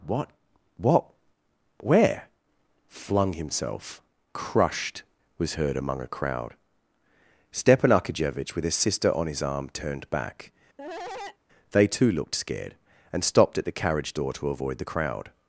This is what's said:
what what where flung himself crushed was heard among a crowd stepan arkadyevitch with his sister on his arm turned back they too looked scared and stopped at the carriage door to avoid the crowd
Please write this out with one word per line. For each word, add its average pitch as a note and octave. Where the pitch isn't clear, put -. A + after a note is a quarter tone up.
what A2+
what A#2+
where E3+
flung G2
himself C#2+
crushed -
was E2
heard D2
among C2+
a B1
crowd B1
stepan B2+
arkadyevitch D2+
with D#2+
his E2
sister -
on E2
his D2
arm C#2
turned C#2
back -
they G2+
too A#2+
looked D2+
scared G1+
and F2+
stopped -
at -
the F2
carriage D#2
door C2+
to D2
avoid C2+
the -
crowd C2